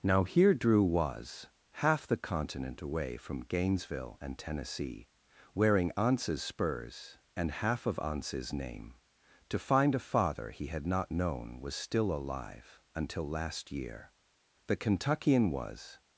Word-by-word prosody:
Now 95 0 +5
here 180 - +7
Drew 110 -3 +6
was, 85 -10 0 0.3
half 155 -1 +2
the - - +3
continent 65 -4 -5
away 70 -5 -4
from 65 +1 -7
Gainesville 90 -5 -2
and 65 -1 -8
Tennessee, 75 -4 -6 0.4
wearing 100 -3 +4
Anse's 110 - +2
spurs - - -4 0.2
and - - -1
half - - -1
of - - 0
Anse's 75 -4 -4
name, 65 -4 -7 0.5
to - - -1
find 135 +1 +5
a 135 - +2
father - - 0
he - - -8
had 80 -1 -5
not 95 -1 0
known 70 -8 -3
was 70 +2 -6
still 110 -5 0
alive, 70 -2 -8 0.2
until 80 - -4
last 80 -1 -5
year. 65 -3 -9 0.5
The - - +2
Kentuckian 125 - +3
was 65 -3 -8
80 Hz, 135 wpm, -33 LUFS, 70-105 Hz, 0.5 s, here